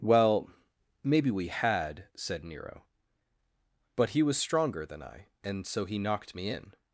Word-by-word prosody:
"Well, 110 -1 +6 0.5
maybe 145 0 +4
we 95 -6 -2
had," - - 0
said - - -5
Nero. 80 -3 -13 1.1
"But 120 -2 +4
he 155 +1 +4
was 145 -2 +3
stronger 150 - +1
than 80 - -13
I, - - -17 0.2
and 100 -2 -5
so 100 - -2
he 105 +1 -4
knocked 105 0 -3
me 90 +3 -6
in. - - -7
105 Hz, 155 wpm, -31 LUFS, 95-140 Hz, 1.1 s, Well